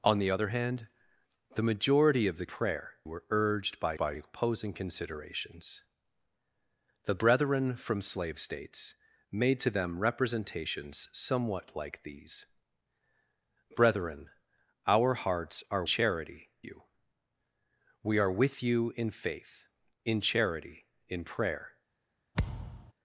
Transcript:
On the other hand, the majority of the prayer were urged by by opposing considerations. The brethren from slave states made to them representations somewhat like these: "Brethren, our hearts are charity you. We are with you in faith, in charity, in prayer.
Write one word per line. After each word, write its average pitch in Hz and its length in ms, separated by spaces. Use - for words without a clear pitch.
On 107 140
the 98 140
other 98 180
hand, 120 380
the 110 80
majority 131 640
of 87 120
the 90 100
prayer - 560
were 80 260
urged 107 500
by 80 180
by 78 180
opposing 107 600
considerations. 82 1080
The 101 100
brethren 127 640
from 104 240
slave 87 400
states - 540
made 123 300
to 120 100
them 87 300
representations 101 1120
somewhat 117 640
like 76 260
these: 71 440
"Brethren, 87 540
our 120 260
hearts 87 560
are 95 140
charity 82 640
you. - 180
We 104 160
are 98 140
with 120 300
you 120 280
in 113 200
faith, - 560
in 110 160
charity, 98 640
in 90 160
prayer. 82 520